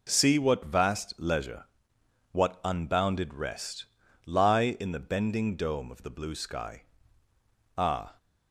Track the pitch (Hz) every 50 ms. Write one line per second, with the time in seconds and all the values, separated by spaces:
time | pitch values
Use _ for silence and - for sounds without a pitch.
0 | _ - - - - 139 147 151 135 135 127 123 - 76 80 90 90 98 104 -
1 | - - - - 80 85 82 76 67 64 58 - - _ _ _ _ _ _ _
2 | _ _ _ _ _ _ - 90 92 90 - - - 92 92 87 82 - 90 90
3 | 95 98 95 92 90 76 71 71 76 64 55 - - - - - - _ _ _
4 | _ _ _ _ _ - 85 92 98 104 107 113 117 123 - - 101 95 85 73
5 | 67 - 92 98 107 110 104 113 110 110 95 78 87 80 76 71 64 60 65 -
6 | - 69 62 76 76 78 78 - - - - 62 57 53 55 - _ _ _ _
7 | _ _ _ _ _ _ _ _ _ _ _ _ _ _ _ - 92 82 71 60
8 | 50 - - _ _ _ _ _ _ _